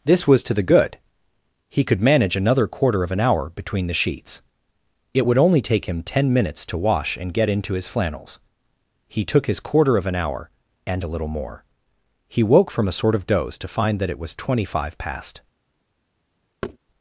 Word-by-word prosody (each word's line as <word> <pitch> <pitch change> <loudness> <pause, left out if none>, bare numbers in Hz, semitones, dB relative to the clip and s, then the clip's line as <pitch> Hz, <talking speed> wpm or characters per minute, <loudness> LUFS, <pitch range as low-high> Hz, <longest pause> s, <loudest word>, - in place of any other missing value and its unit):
This 175 +4 +4
was 135 -4 +7
to - - -2
the 105 - 0
good. - - +4 0.7
He - - +1
could - - 0
manage 125 -8 +4
another 115 +7 +2
quarter 115 -9 0
of 90 - -5
an 95 - -2
hour 75 - +1
between 90 +2 -5
the 85 - -4
sheets. - - 0 0.7
It 130 -2 +2
would 120 +1 +3
only 165 -1 +5
take 110 -4 0
him 85 -2 -5
ten 135 +6 0
minutes 125 -12 +1
to - - -4
wash - - 0
and 90 -1 -8
get 110 +2 +1
into 100 -1 -2
his 95 0 -2
flannels. - - -5 0.7
He 110 - -4
took 145 -2 +2
his - - 0
quarter 145 -6 +3
of 95 - -3
an 90 -1 -2
hour, 80 -5 -5 0.4
and 90 -1 -4
a - - -5
little 80 -1 -6
more. 75 -1 -9 0.6
He 115 - 0
woke 145 - +5
from 115 -4 -1
a 90 - -1
sort 110 0 +2
of 95 -4 -5
doze - - -1
to - - -9
find 105 -1 -1
that 95 -2 -2
it - - -7
was 80 -1 -4
twenty 120 -2 -2
five 75 -5 -5
past. - - -6
100 Hz, 200 wpm, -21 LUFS, 90-130 Hz, 0.7 s, was